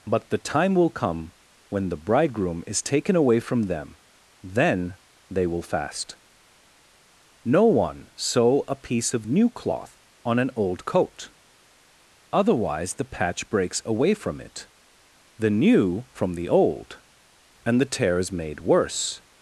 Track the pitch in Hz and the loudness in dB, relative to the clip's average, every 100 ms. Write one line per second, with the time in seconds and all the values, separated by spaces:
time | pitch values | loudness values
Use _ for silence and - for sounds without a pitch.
0 | - 110 - 107 - 147 190 185 170 - | 0 -2 0 -4 0 0 2 4 2 0
1 | 101 82 82 _ _ _ _ 101 95 82 | -4 -4 -8 _ _ _ _ -4 -2 -4
2 | 82 123 160 110 90 85 - 104 - 143 | 0 2 2 -2 -4 -4 -6 -6 -2 -2
3 | 180 180 135 117 - 123 101 80 71 - | 2 2 4 4 2 -2 -2 -4 -8 -18
4 | _ _ _ _ 95 104 165 98 90 92 | _ _ _ _ -6 0 2 0 -4 -10
5 | _ _ _ 95 90 85 - 85 71 - | _ _ _ -2 0 -2 -4 -6 -6 -10
6 | - - _ _ _ _ _ _ _ _ | -14 -16 _ _ _ _ _ _ _ _
7 | _ _ _ _ 113 156 226 139 85 71 | _ _ _ _ 0 4 4 4 0 -4
8 | - - - 127 117 135 - 135 - 117 | -18 -10 -2 2 4 2 -2 -8 -4 -4
9 | - 120 107 160 233 - 104 69 - _ | -2 -4 0 2 2 0 -6 -6 -8 _
10 | _ _ 120 120 131 117 95 90 - 180 | _ _ -2 0 0 -2 -2 -2 -2 0
11 | - - - _ _ _ _ _ _ _ | 0 -6 -20 _ _ _ _ _ _ _
12 | _ _ _ 170 202 151 90 76 90 - | _ _ _ 0 2 2 0 -2 -6 -6
13 | 123 - 87 90 - 104 90 - - 110 | -8 -2 -2 -2 -2 0 0 -4 -4 0
14 | 156 214 - 73 - - - _ _ _ | 0 0 -4 -8 -14 -18 -20 _ _ _
15 | _ _ _ - 107 104 180 226 98 92 | _ _ _ -2 0 4 4 4 4 -2
16 | 123 - 95 85 85 165 139 71 53 - | -8 -4 -4 -2 0 2 2 0 -12 -20
17 | _ _ _ _ _ _ 120 120 135 - | _ _ _ _ _ _ 0 2 0 0
18 | 101 87 92 90 78 76 85 170 82 - | 0 0 -2 -6 -8 -6 2 2 2 -4
19 | - - _ _ | -8 -10 _ _